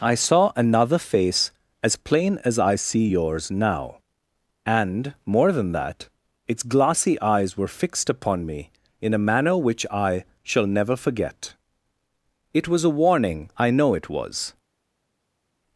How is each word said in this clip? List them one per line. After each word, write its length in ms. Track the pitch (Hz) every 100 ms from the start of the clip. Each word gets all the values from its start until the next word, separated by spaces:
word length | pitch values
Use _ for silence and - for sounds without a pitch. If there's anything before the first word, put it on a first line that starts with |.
"I 140 | 117
saw 360 | 120 - 170 202
another 420 | - 117 113 120 170
face 540 | - 101 92 - - _ _ _
as 120 | 113
plain 440 | - - 151 190 196
as 140 | 127 113
I 160 | 95
see 320 | 101 - 110 110
yours 460 | 92 80 80 -
now; 460 | 95 110 78 64 - _ _ _ _ _ _ -
and, 480 | 113 98 98 139 - -
more 260 | 107 175
than 220 | 160 92
that, 340 | 82 69 - - _ _ _ -
its 160 | 117
glassy 560 | 120 135 139 165 - 160
eyes 380 | 107 104 98 101
were 220 | 95 -
fixed 300 | 180 - -
upon 360 | 135 110 90 82
me 240 | 73 73 _ _ _
in 120 | 107
a 120 | 107 104
manner 320 | 117 151 185
which 280 | 127 113 -
I 320 | 101 98 92 - _
shall 260 | - 127 101
never 280 | 101 104 127
forget. 600 | - 113 85 - - - _ _ _ _ _ _ _ _ _
It 160 | 156 170
was 160 | 170 165
a 100 | 147
warning, 540 | 170 170 101 80 82 -
I 140 | 120
know 220 | 131 147
it 140 | 90 -
was." 460 | 73 50 - - _ _ _ _ _ _ _ _ _ _ _ _